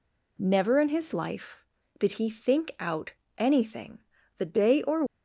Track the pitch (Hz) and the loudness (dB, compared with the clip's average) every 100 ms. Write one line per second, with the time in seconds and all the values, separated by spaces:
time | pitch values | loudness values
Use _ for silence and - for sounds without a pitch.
0 | _ _ _ - - 190 190 269 302 311 | _ _ _ -4 0 2 4 2 2 0
1 | 320 175 - - - - _ _ _ _ | -2 -4 -6 -8 -12 -20 _ _ _ _
2 | 202 - 220 220 - 285 320 - 170 160 | -2 0 -4 -2 0 0 -2 -8 -6 -6
3 | - - _ - 240 285 226 - - - | -8 -18 _ -2 2 2 0 -6 -14 -18
4 | _ _ _ _ 170 220 208 285 - 320 | _ _ _ _ -4 2 4 2 2 -2
5 | 285 _ | -2 _